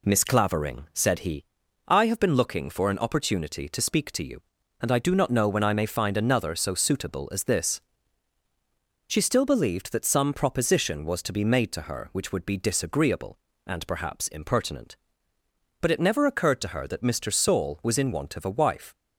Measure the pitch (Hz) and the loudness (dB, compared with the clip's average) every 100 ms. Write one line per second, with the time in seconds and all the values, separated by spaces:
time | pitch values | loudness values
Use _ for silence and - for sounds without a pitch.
0 | 101 98 - 123 98 80 73 62 71 - | 2 2 4 2 4 0 -2 -6 -12 -2
1 | 104 90 90 73 _ _ _ _ - 190 | 0 0 -2 -6 _ _ _ _ 2 2
2 | 226 226 196 131 120 87 71 - 98 98 | 4 2 2 4 2 -2 -6 0 0 2
3 | 117 151 - 95 76 - 71 - - 156 | 0 -2 0 -2 -2 -8 -8 -4 0 0
4 | - - 64 120 _ _ _ _ 120 120 | -2 -8 -8 -10 _ _ _ _ 0 2
5 | 180 185 175 120 104 104 104 104 107 - | 2 2 4 4 2 2 2 2 0 0
6 | 104 101 113 127 78 85 - 92 - 143 | 0 0 2 2 0 -4 -2 0 0 0
7 | - 69 71 101 - 104 - - _ _ | -2 -8 -8 -6 0 0 0 -6 _ _
8 | _ _ _ _ _ _ _ _ _ _ | _ _ _ _ _ _ _ _ _ _
9 | _ 220 - 254 277 262 123 87 - 117 | _ 0 4 2 4 4 4 0 -4 -4
10 | - 143 143 143 139 - 120 185 - 76 | 2 2 2 0 0 0 2 2 2 -4
11 | 78 90 - 101 107 127 113 - - 67 | -4 -4 -2 0 2 2 2 -6 -8 -10
12 | - 95 - 95 92 98 107 - 85 143 | -6 -8 -4 -6 -4 -2 -2 -2 -2 0
13 | 151 90 - - _ _ - 87 - 82 | 2 0 -6 -16 _ _ -8 -8 -4 -4
14 | 82 - - 78 78 120 - 69 57 - | -4 -6 -8 -8 -2 -2 -2 -10 -14 -20
15 | _ _ _ _ _ _ _ _ 170 147 | _ _ _ _ _ _ _ _ 0 2
16 | 175 226 294 - 160 131 101 71 67 - | 2 4 2 2 0 0 -4 -6 -6 -2
17 | 123 113 - - - 147 71 73 117 117 | -2 -2 -2 0 2 2 0 -2 -2 0
18 | 135 80 73 - 95 104 143 - - _ | 0 -2 -6 -6 -6 2 0 0 -14 _
19 | _ | _